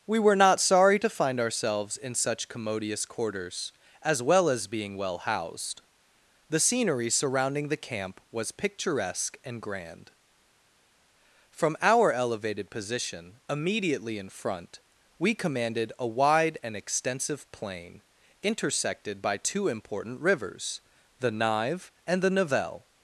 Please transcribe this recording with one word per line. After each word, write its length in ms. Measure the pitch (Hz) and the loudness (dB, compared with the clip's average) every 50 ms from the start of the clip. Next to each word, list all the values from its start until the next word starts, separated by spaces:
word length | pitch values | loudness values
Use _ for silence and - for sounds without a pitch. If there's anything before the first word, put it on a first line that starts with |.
| _ | _
We 100 | - 220 | 2 2
were 180 | 226 208 214 202 | 6 6 6 8
not 240 | 190 196 190 180 - | 10 8 8 8 6
sorry 380 | - - 190 180 190 196 196 | 4 6 8 8 10 8 6
to 120 | 202 - 220 | 6 2 -2
find 300 | - - 160 139 127 123 | 0 2 0 2 2 2
ourselves 560 | 117 113 - - - 113 107 104 104 107 - | 0 0 0 0 0 0 0 0 -2 -4 -8
in 200 | - - 131 117 | -8 -8 -4 -2
such 320 | - - 123 113 - - | 0 0 0 -2 -4 -6
commodious 580 | _ - 123 110 107 110 110 107 107 107 - - | _ -10 -8 -6 -4 -4 -2 -2 -4 -4 -4 -6
quarters, 680 | - - - 117 107 98 95 90 87 - - - - _ _ _ - - - | -6 -4 -4 -4 -2 -2 -6 -8 -8 -8 -10 -10 -10 _ _ _ -20 -20 -6
as 220 | - 151 156 120 120 | -2 -2 0 2 4
well 260 | 135 175 190 180 156 | 4 4 6 6 4
as 180 | 127 117 98 | 2 0 -2
being 300 | 98 113 110 104 101 98 | -4 -4 -4 -4 -4 -4
well 220 | 98 98 92 87 87 | -4 -2 -4 -4 -4
housed. 600 | - 117 110 95 82 82 82 - - - - - _ _ _ _ _ _ _ _ _ _ _ _ _ _ | -2 -2 -2 -2 -4 -8 -8 -10 -10 -10 -10 -12 _ _ _ _ _ _ _ _ _ _ _ _ _ _
The 100 | 151 160 | 0 2
scenery 500 | - - 240 254 240 190 143 120 117 117 | 4 4 4 2 2 2 0 0 0 0
surrounding 580 | - - - 135 127 131 131 135 139 147 147 | 0 0 0 0 2 2 0 0 0 -2 -2
the 100 | 143 151 | -2 -4
camp 420 | 147 - - 127 101 95 95 95 - _ _ | -4 -4 -6 -6 -4 -4 -6 -8 -14 _ _
was 200 | - 113 110 - | -6 -4 -4 -4
picturesque 840 | - - - 196 - - - 196 151 117 98 90 90 - - - - - - | -4 -4 -4 -4 -4 -2 -4 -2 0 0 -2 -2 -2 -4 -6 -6 -8 -12 -12
and 180 | 131 120 113 | -12 -10 -10
grand. 500 | 104 107 98 95 87 82 87 92 101 - _ _ _ _ _ _ _ _ _ _ _ _ _ _ _ _ _ _ _ _ _ _ _ _ _ _ _ _ | -8 -8 -8 -8 -10 -12 -16 -18 -20 -20 _ _ _ _ _ _ _ _ _ _ _ _ _ _ _ _ _ _ _ _ _ _ _ _ _ _ _ _
From 260 | _ - 170 151 160 - | _ 0 0 0 0 2
our 280 | 170 190 220 240 220 165 | 4 4 6 6 6 4
elevated 580 | 113 123 123 120 117 104 107 110 104 104 98 - | 4 2 0 -2 -2 -2 -4 -4 -4 -4 -8 -8
position, 680 | - 117 98 101 120 120 - - - 85 85 87 101 - _ - | -10 -10 -6 -6 -6 -6 -6 -8 -10 -12 -16 -18 -20 -20 _ -6
immediately 680 | 143 147 151 180 208 226 190 170 139 - - 113 110 104 | -6 -2 -2 -2 -2 0 0 0 0 -2 -2 -6 -6 -6
in 120 | 95 95 | -8 -12
front, 500 | - - - 117 98 87 87 - - - _ _ _ _ _ _ _ _ | -14 -6 -4 -4 -4 -4 -8 -16 -20 -20 _ _ _ _ _ _ _ _
we 160 | 156 214 220 | 0 0 0
commanded 580 | - - 170 135 123 117 117 113 117 113 110 - - | 0 -2 -2 -2 0 -2 -2 0 -2 -2 -4 -4 -6
a 80 | 131 | -6
wide 520 | 117 110 123 139 147 156 160 160 160 156 - | -4 0 2 4 6 6 4 4 2 -2 -6
and 120 | - 117 107 | -10 -8 -8
extensive 760 | 98 - - - - - 127 127 135 - - 151 135 - _ | -8 -8 -6 -6 -4 -2 -4 -4 -4 -4 -6 -6 -6 -8 _
plain, 500 | - - 113 101 92 87 85 90 92 - _ _ _ _ _ _ _ _ | -14 -10 -10 -8 -8 -10 -12 -16 -18 -20 _ _ _ _ _ _ _ _
intersected 800 | - 202 220 - - 151 - - - 110 95 - _ 107 101 98 | -4 -4 -2 0 -2 -2 -2 0 -2 -2 -4 -4 _ -8 -8 -4
by 140 | 104 107 101 | -2 -2 -2
two 320 | 101 - - - 196 202 165 | -2 -4 -4 -4 0 -2 -2
important 520 | 120 107 - - 107 98 87 107 127 127 | -2 -4 -8 -8 -8 -6 -6 -8 -10 -2
rivers, 600 | 143 185 196 139 104 90 - - - - - - _ _ _ _ _ _ _ _ | 0 0 0 0 -2 -10 -10 -10 -10 -10 -10 -12 _ _ _ _ _ _ _ _
the 100 | 127 120 | -2 -2
Nive 640 | 107 110 113 113 110 107 113 127 170 185 - - _ _ _ | 0 2 2 2 2 2 0 -2 -4 -6 -8 -18 _ _ _
and 160 | - 175 185 | -2 0 2
the 80 | 175 190 | 2 2
Nivelle. 560 | 190 190 190 147 135 110 90 78 - - _ _ _ _ | 2 2 2 2 2 0 0 -2 -8 -14 _ _ _ _